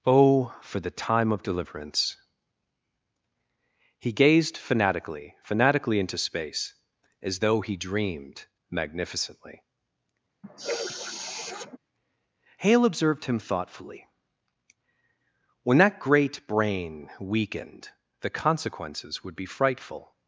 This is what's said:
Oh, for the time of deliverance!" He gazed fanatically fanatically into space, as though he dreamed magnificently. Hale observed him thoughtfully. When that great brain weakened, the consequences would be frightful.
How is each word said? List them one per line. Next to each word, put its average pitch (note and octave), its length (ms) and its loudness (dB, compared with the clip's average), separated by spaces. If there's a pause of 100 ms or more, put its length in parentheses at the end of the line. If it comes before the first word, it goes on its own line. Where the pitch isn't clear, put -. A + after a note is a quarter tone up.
Oh, C3+ 560 6
for - 180 -6
the E2 100 -4
time A2+ 420 2
of G#2 120 -2
deliverance!" D#2+ 720 -6 (1800)
He A#2+ 120 -2
gazed D3+ 460 4
fanatically E2+ 840 0
fanatically A#2+ 560 2
into F#2 180 -4
space, - 560 -6 (480)
as F#2 200 -4
though A2 200 2
he G2 160 -4
dreamed F2+ 720 -6 (240)
magnificently. D#2+ 920 -6 (3000)
Hale A#3+ 260 6
observed D#3 400 0
him A#2 160 -2
thoughtfully. - 680 -6 (1600)
When B2+ 140 6
that G3+ 200 4
great C#3+ 480 2
brain F#2 720 -2
weakened, G2 680 -4 (320)
the G2+ 100 -6
consequences - 960 -6
would F2+ 100 -12
be F#2 100 -10
frightful. B2 680 -4 (140)